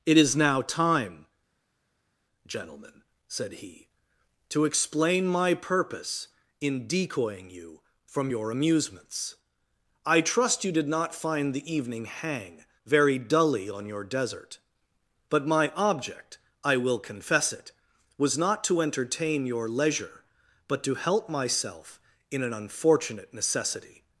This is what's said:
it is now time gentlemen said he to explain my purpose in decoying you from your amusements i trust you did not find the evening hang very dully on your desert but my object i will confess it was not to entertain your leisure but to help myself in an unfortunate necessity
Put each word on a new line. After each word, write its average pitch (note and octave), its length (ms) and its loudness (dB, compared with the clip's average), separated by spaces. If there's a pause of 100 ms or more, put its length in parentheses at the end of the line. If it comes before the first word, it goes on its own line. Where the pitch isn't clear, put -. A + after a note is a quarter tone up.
it D#3 140 6
is C#3+ 180 6
now C#3 280 4
time B2 640 0 (1160)
gentlemen - 600 -12 (220)
said G2+ 260 -8
he - 360 -18 (600)
to D3+ 160 2
explain E3 640 0
my F3+ 280 2
purpose - 720 -4 (340)
in C3+ 260 -2
decoying A2 640 -2
you E2+ 320 -16 (240)
from C3+ 240 -4
your A2+ 240 -2
amusements C#3 840 -2 (720)
i E3 140 6
trust A#3+ 420 2
you F#3+ 80 0
did D#3+ 160 0
not D#3+ 260 -2
find D3 400 -2
the C#3+ 180 -6
evening A#2+ 340 -4
hang G#2 600 -10 (180)
very C#3+ 360 4
dully B2+ 500 2
on G#2 160 -8
your G#2 180 -8
desert G#2 540 -6 (720)
but D3 160 2
my D#3 300 2
object E3+ 640 -2 (240)
i C#3 140 4
will B2 220 0
confess B2+ 540 0
it - 180 -16 (460)
was C3+ 180 2
not F#3 280 0
to E3+ 180 2
entertain D3 640 -2
your A#2 240 -4
leisure C3+ 540 -2 (440)
but C3+ 180 -2
to C3+ 100 0
help F#3 340 0
myself B2 680 -4 (320)
in C3+ 100 -4
an A#2+ 120 -4
unfortunate A2 840 0
necessity - 680 -4 (160)